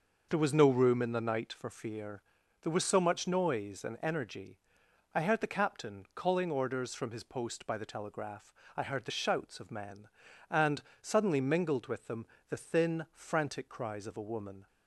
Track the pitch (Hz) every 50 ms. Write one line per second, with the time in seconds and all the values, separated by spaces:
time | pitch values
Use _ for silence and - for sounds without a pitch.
0 | _ _ _ _ _ _ - 156 156 139 135 156 147 139 127 123 127 123 123 123
1 | 123 117 117 117 113 117 110 113 - - - - - 117 - - - 113 107 107
2 | 104 104 104 98 _ _ _ _ _ _ _ _ - 165 156 185 - - - 190
3 | 180 170 180 - - 185 180 185 185 170 135 107 101 101 98 - - 113 113 -
4 | - 160 165 160 123 - - 104 98 101 95 _ _ _ _ _ _ _ _ _
5 | _ _ _ 170 156 190 226 220 - - - 190 208 - - - - 110 101 98
6 | 95 _ _ - - 180 185 180 180 175 151 135 131 123 131 131 127 120 - -
7 | 139 117 113 113 - _ - 131 117 113 - - - - 113 104 107 - - 113
8 | 104 104 - - 107 104 104 104 - - _ _ - - - - 135 - 139 131
9 | - - - - - 220 190 143 - - - - - - 113 104 101 101 98 101
10 | 107 - _ _ - - - - - _ - 156 156 147 147 - - - - _
11 | - - - 214 214 202 151 135 131 135 151 175 180 160 147 123 - - 117 -
12 | _ - 120 113 110 _ - _ _ _ 135 - - - - 165 165 170 165 160
13 | 160 _ _ - - - - 160 151 139 - - - _ - - 127 110 104 104
14 | 98 110 95 117 107 104 113 110 101 98 98 95 95 _ _ _ _